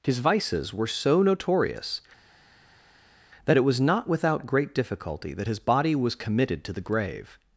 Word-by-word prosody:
His 130 -3 0
vices 205 - +1
were 110 +3 -2
so 145 +9 +3
notorious, 190 -1 +1 1.4
that - - +6
it - - +7
was 130 -1 +2
not 135 +6 +2
without 160 -2 0
great 140 +1 0
difficulty 130 -5 -5
that 100 +1 -6
his 110 -2 -3
body 145 +8 +2
was 120 -3 0
committed 120 +4 -1
to - - -7
the 100 - -8
grave. 105 0 -5
135 Hz, 160 wpm, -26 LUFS, 110-155 Hz, 1.4 s, it